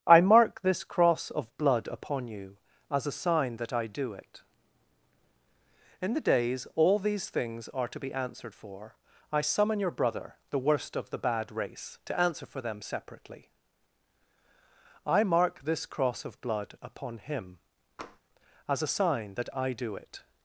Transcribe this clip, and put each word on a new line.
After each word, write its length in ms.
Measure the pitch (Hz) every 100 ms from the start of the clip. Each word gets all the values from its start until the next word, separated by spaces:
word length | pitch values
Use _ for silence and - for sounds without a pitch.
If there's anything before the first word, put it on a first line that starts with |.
| -
I 120 | 170
mark 420 | 185 226 220 -
this 200 | 185 185
cross 460 | - - 170 170 -
of 260 | - 113 -
blood 280 | 147 120 -
upon 360 | 117 - 139 120
you, 260 | 107 98 98 _ _ _
as 160 | 139
a 60 | 147
sign 460 | - 180 165 131 113
that 140 | 117
I 140 | 120
do 280 | 113 104 131
it. 280 | 98 - - _ _ _ _ _ _ _ _ _ _ _ _ _ _ _ _
In 140 | 190
the 60 | 247
days 440 | - 131 120 127 -
all 220 | - 165 202
these 320 | 202 208 -
things 400 | 151 120 113 -
are 160 | 135 120
to 100 | 139
be 120 | 135
answered 440 | 131 127 - 113
for, 420 | - 104 98 110 _ _ _ _
I 80 | 151
summon 380 | 147 - 208 214
your 120 | 190
brother, 440 | 127 123 110 - - _
the 80 | 139
worst 360 | 135 147 -
of 160 | 139 117
the 60 | 120
bad 340 | 127 113 110
race, 480 | 110 101 110 - -
to 140 | - 175
answer 260 | 180 156
for 160 | 131 139
them 200 | 113 107
separately. 680 | - 113 - 113 - 104 _ _ _ _ _ _ _ _ _ _ _ _ _ _ - -
I 200 | - 175
mark 400 | 214 170 175 -
this 200 | 143 160
cross 380 | - - 131 -
of 180 | 127 -
blood 340 | 120 107 104 -
upon 380 | 113 - 131 117
him, 380 | 143 143 92 92 _ _ _ - - _ _ _ _ _ -
as 140 | 135
a 100 | 147
sign 460 | - 185 127 107 98
that 140 | 120 135
I 180 | 131
do 220 | 120 120 98
it. 280 | - - _ _